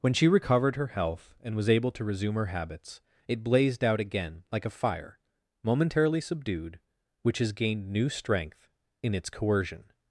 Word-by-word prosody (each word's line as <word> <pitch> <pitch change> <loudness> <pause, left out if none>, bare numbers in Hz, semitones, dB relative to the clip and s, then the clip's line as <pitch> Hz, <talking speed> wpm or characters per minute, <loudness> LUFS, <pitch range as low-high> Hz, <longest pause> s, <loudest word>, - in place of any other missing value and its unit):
When 130 0 +3
she 160 - +7
recovered 135 -8 +5
her 145 -1 -1
health 85 -6 -4
and 115 -3 -6
was 105 +1 0
able 115 +3 +5
to 115 -1 -8
resume 105 0 -2
her 110 -1 -1
habits, 85 -3 -8 0.3
it 120 -2 -3
blazed 125 +1 +4
out 110 -2 +4
again 95 -5 -4
like - - -3
a - - -3
fire, - - -4 0.4
momentarily 155 +6 +3
subdued, 95 - -6 0.4
which 120 - +1
has 115 -4 +1
gained 105 -2 -2
new 115 +7 +2
strength 100 - -3 0.4
in 120 -4 0
its 95 -3 -3
coercion. 100 -4 -1
110 Hz, 170 wpm, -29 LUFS, 100-125 Hz, 0.4 s, she